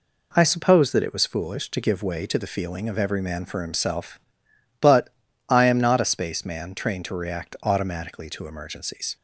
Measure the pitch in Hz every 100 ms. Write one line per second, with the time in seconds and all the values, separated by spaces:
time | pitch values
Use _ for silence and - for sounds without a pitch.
0 | _ _ _ - 170 170 - 180 139 117
1 | 95 101 - 110 80 113 - - 113 95
2 | 101 82 95 123 104 - 87 90 113 101
3 | 101 101 92 87 80 98 85 82 92 82
4 | - - _ _ _ _ _ _ 147 127
5 | - _ _ _ - 123 123 123 120 123
6 | 110 - 87 82 90 82 85 101 117 92
7 | 85 92 85 85 - - 110 98 95 85
8 | 80 - 78 - 80 78 78 - - -
9 | - -